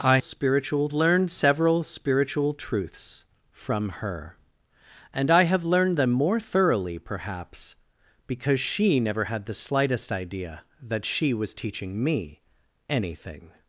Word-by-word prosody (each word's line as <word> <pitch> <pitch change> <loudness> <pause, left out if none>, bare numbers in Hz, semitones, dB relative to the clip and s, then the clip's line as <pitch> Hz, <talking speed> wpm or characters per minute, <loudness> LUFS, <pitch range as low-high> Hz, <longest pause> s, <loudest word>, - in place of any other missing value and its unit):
I 130 0 +7
spiritual 140 +2 0
learned 170 +4 +3
several 165 +1 +4
spiritual 145 -2 0
truths 105 - -6 0.3
from 105 0 -4
her, 90 - -8 0.8
and 135 +3 0
I 170 +2 +8
have 180 0 +1
learned 180 +1 +3
them 130 -4 +3
more 165 - +2
thoroughly, 175 - +1
perhaps, - - -8 0.5
because 130 +1 0
she 195 +1 +3
never 110 -3 -1
had 110 -3 -5
the 110 - -6
slightest 135 +1 0
idea 90 -3 -6 0.2
that 110 -3 -4
she 145 -6 +1
was 110 -2 -3
teaching 105 -1 -6
me 110 - -2 0.5
anything. - - -5
135 Hz, 125 wpm, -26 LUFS, 110-165 Hz, 0.8 s, I